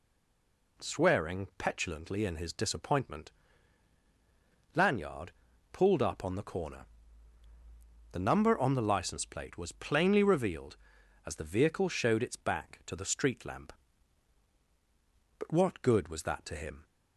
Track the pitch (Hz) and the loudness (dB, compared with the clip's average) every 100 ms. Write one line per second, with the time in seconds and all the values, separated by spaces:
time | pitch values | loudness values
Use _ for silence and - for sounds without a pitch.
0 | _ _ _ _ _ _ _ _ - - | _ _ _ _ _ _ _ _ -10 2
1 | 175 135 80 92 98 _ - - - 78 | 4 4 2 -4 -8 _ -4 -2 -6 -6
2 | 87 101 110 95 82 - 107 87 - 143 | -6 -2 -2 -2 -8 -4 -4 -4 0 0
3 | - 76 - _ _ _ _ _ _ _ | 0 -12 -14 _ _ _ _ _ _ _
4 | _ _ _ _ _ _ _ 151 196 117 | _ _ _ _ _ _ _ 2 2 2
5 | 73 69 87 _ _ _ _ - 190 170 | -6 -10 -12 _ _ _ _ 2 4 4
6 | 107 - 95 92 - 95 78 67 - - | 2 0 -4 -4 -6 -6 -6 -10 -18 -20
7 | - - - - - - - - - - | -20 -20 -20 -20 -20 -20 -20 -20 -20 -20
8 | - 87 98 180 220 220 131 135 107 98 | -10 -2 2 4 4 4 2 2 2 0
9 | - - - - 69 - 85 - - 147 | 0 -8 -8 -10 -10 -10 -12 -12 -2 2
10 | 180 208 202 170 110 76 69 - - - | 4 6 4 4 0 -4 -12 -18 -20 -20
11 | _ _ - - 78 98 156 160 185 - | _ _ -12 -10 -4 2 2 2 -2 0
12 | 120 110 120 - - 87 - - - - | 2 2 0 -4 -2 -2 -6 -18 -12 -8
13 | 98 - 143 110 - 67 71 - _ _ | -6 0 0 -2 -10 -10 -14 -20 _ _
14 | _ _ _ _ _ _ _ _ _ _ | _ _ _ _ _ _ _ _ _ _
15 | _ _ _ _ - 156 185 - 127 110 | _ _ _ _ 0 2 2 2 4 4
16 | 78 78 - 76 - 78 80 67 - _ | 2 -6 -4 -6 -6 -8 -8 -10 -20 _
17 | _ | _